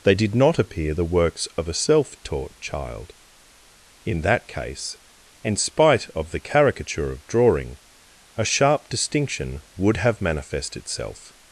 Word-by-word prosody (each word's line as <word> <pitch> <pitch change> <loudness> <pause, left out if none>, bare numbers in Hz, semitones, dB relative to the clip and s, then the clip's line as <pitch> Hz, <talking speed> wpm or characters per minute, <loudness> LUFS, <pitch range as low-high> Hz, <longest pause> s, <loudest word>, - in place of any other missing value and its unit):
They 100 - +7
did 110 +1 0
not 140 +7 +5
appear 75 -2 -1
the 85 +3 -1
works 85 -1 +1
of 85 - -3
a 85 - -5
self 155 - +2
taught - - -8
child. 70 -2 -9 0.9
In 80 - -3
that - - +2
case, - - -8 0.5
in 105 -2 -1
spite 155 +8 +4
of 80 0 -7
the - - -5
caricature 70 -2 +1
of 65 +2 -14
drawing, 70 - +2 0.6
a 110 - -1
sharp 140 +5 +3
distinction 125 - -2 0.2
would 105 +4 +2
have 120 -3 +1
manifest 75 -4 -4
itself. - - -8
95 Hz, 145 wpm, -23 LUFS, 75-120 Hz, 0.9 s, They